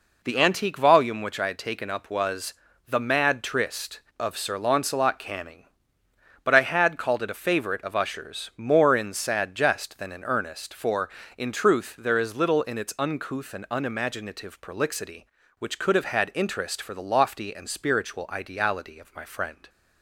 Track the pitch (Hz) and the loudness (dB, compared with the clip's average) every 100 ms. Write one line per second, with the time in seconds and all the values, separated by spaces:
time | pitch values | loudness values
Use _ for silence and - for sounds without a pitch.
0 | _ _ - 120 165 - 202 139 139 160 | _ _ -4 4 4 4 -4 4 8 8
1 | 120 110 104 - 95 92 113 117 98 98 | 8 -4 -6 -2 -4 -2 -8 -6 -4 -6
2 | - 101 95 95 - - _ _ - 123 | -2 0 0 -2 -8 -12 _ _ -2 -2
3 | 117 139 143 135 - 131 110 - - - | 2 2 2 2 -2 -2 -2 -4 -10 -14
4 | _ - 110 - - 98 110 139 143 135 | _ -6 -6 -4 -6 -2 2 2 2 2
5 | 131 - - 98 82 82 _ _ _ _ | 0 0 -10 -10 -10 -16 _ _ _ _
6 | _ _ _ _ - 131 131 170 170 165 | _ _ _ _ 6 6 6 2 2 2
7 | - 120 110 - - 175 107 98 98 101 | 0 0 -2 -4 0 0 0 -4 -2 -2
8 | 95 - 69 - - - 117 156 147 123 | -2 -4 -12 -12 -14 -10 4 6 8 6
9 | 104 98 - 110 95 95 143 - - - | 2 -4 -2 0 -2 2 2 2 -6 -10
10 | 95 90 113 123 85 - - - 120 101 | -10 -8 -2 -2 -2 -10 -14 -4 0 0
11 | 95 - - - 123 - 214 135 - - | -2 -8 -20 -8 -6 2 4 4 -2 -6
12 | 117 113 113 110 170 151 120 117 104 - | 0 2 0 0 2 2 0 -4 -6 -4
13 | 147 151 - 135 - 98 104 127 135 110 | -4 -4 -6 -8 -8 -14 -6 -4 -4 -2
14 | 120 113 104 - 98 - - 92 151 - | -4 -4 -10 -12 -14 -14 -12 -2 -2 -2
15 | 107 85 _ _ _ _ 117 - - 185 | -10 -14 _ _ _ _ -8 -2 2 2
16 | - 117 98 160 196 - 87 - - 92 | 2 0 2 0 -2 -2 -6 -8 -8 -10
17 | 95 120 135 - 101 92 95 - 147 123 | 0 4 4 0 -10 -10 -10 -6 0 0
18 | - - 85 95 92 92 107 95 82 78 | 0 -10 -8 -8 -8 -2 0 0 -8 -18
19 | 87 - 78 - 85 78 - _ _ _ | -16 -16 -12 -6 -6 -8 -20 _ _ _